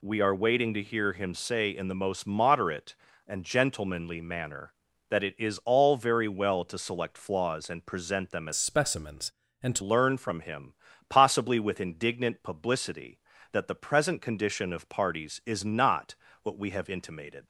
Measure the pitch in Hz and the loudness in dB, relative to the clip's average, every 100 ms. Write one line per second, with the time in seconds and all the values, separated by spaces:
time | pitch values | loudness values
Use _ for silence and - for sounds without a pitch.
0 | 98 107 98 95 110 120 117 104 101 113 | -4 2 2 4 2 2 0 -4 -4 -2
1 | 101 90 95 85 - 117 104 92 95 95 | -2 -2 -6 -6 -2 0 0 -2 -6 -2
2 | 95 95 104 104 123 143 92 76 - - | -2 -4 -4 2 4 6 2 -2 -10 -20
3 | _ _ - 98 87 123 135 131 98 87 | _ _ -10 -10 0 2 2 0 -4 -4
4 | 85 82 82 85 78 71 71 _ _ _ | -6 -10 -8 -8 -8 -12 -16 _ _ _
5 | _ 104 98 - 110 101 - 131 143 139 | _ 0 0 -2 -4 -4 2 6 6 4
6 | 117 117 110 95 101 95 85 95 - 87 | 2 2 0 0 2 2 -2 -8 -8 -6
7 | 80 - - 95 90 78 78 85 - 95 | -6 -8 -4 0 0 -2 -8 -12 -8 -8
8 | 85 95 92 87 78 - - 151 143 - | -2 -2 -2 -8 -6 -4 0 0 0 -4
9 | 76 73 - _ _ _ 127 - 98 117 | -8 -10 -12 _ _ _ -4 -4 2 4
10 | 131 135 - 85 80 73 67 _ - - | 4 0 -4 -8 -8 -12 -14 _ -20 -20
11 | _ 131 135 - 117 120 104 - 90 80 | _ 8 10 6 2 2 2 0 -4 -2
12 | 117 120 120 104 - 78 117 127 - 78 | -2 0 -4 -4 -10 -6 -2 -2 -2 -10
13 | 62 - _ - - 107 - 95 - 147 | -14 -20 _ -20 -4 -2 -2 -8 2 2
14 | 151 165 - 107 104 - 92 85 - - | 4 -2 -4 0 0 0 -4 -4 -6 0
15 | 95 80 76 - - 107 104 110 127 80 | 0 0 -8 -12 -6 -4 -2 2 4 2
16 | - - _ _ 107 87 101 95 90 92 | -4 -20 _ _ -10 -6 -6 -6 -6 -8
17 | - 78 73 71 | -10 -14 -14 -16